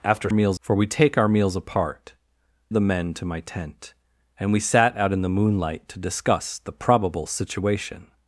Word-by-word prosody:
"After 105 0 +1
meals, 105 -4 +2
for 105 - -1
we 105 +1 +2
take 150 +6 +3
our 105 - +5
meals 100 -3 +2
apart, 95 - -4 0.6
the 110 - +3
men 90 -4 0
to - - -8
my 85 -2 -5
tent, 80 -2 -12 0.5
and 100 +2 -1
we 105 - +3
sat 115 +2 +4
out 100 -1 0
in 95 -1 0
the 90 - -1
moonlight 95 -5 -1
to - - -13
discuss - - -2
the - - -12
probable 110 -8 +1
situation. 105 +1 -4
100 Hz, 180 wpm, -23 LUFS, 90-105 Hz, 0.6 s, our